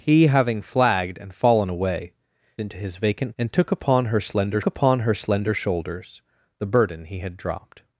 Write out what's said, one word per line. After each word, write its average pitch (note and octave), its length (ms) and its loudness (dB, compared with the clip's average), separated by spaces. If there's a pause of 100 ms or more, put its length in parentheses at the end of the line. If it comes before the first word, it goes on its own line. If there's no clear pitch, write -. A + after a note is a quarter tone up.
He D#3 240 6
having A#2+ 380 2
flagged F#2+ 560 0
and G2+ 120 -14
fallen A2 380 2
away, F2+ 440 -4 (480)
into G2+ 160 -8
his F#2 180 -8
vacant A2 420 -2
and A#2 160 -4
took - 180 0
upon B2+ 360 0
her A2 140 0
slender G2+ 440 -2
upon C3 360 2
her A2 140 0
slender G#2 420 -2
shoulders F2+ 680 -6 (380)
the G#2 80 -6
burden F#2+ 380 0
he F#2+ 120 -12
had F2+ 180 -8
dropped. - 460 -10 (200)